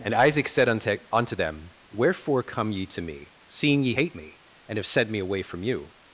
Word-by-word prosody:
And - - -2
Isaac 150 -2 +5
said - - +4
unto 110 -3 +1
unto 115 +1 +2
them, 80 +2 -4 0.2
Wherefore 130 - +1
come 115 -3 -4
ye 95 -2 -4
to - - -1
me, 75 -4 -12
seeing 145 -2 +3
ye 125 -2 +1
hate 145 +8 0
me, 75 -2 -17 0.3
and - - -6
have - - -2
sent 110 - +2
me 110 - -2
away 95 0 -3
from 90 -2 -11
you? 130 +3 -4
110 Hz, 215 wpm, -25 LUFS, 90-130 Hz, 0.3 s, Isaac